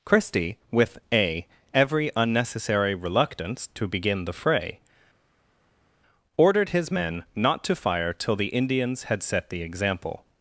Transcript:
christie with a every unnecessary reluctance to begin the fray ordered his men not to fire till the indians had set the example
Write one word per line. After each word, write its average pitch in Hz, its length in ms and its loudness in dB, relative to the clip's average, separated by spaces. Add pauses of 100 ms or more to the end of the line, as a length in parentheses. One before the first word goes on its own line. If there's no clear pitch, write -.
christie 104 520 2 (140)
with 117 260 2 (160)
a 87 340 2 (260)
every 143 420 2
unnecessary 113 800 0
reluctance 90 800 -2
to 107 120 -4
begin 95 380 -2
the 87 80 -6
fray 95 460 -2 (1600)
ordered 190 340 6
his 175 200 -2
men 87 340 -4 (100)
not 120 300 0
to 190 100 0
fire 87 380 -2
till - 240 -2
the 101 120 -2
indians 127 560 -2
had 104 180 -2
set - 280 -4
the 87 120 -6
example 90 640 -4 (160)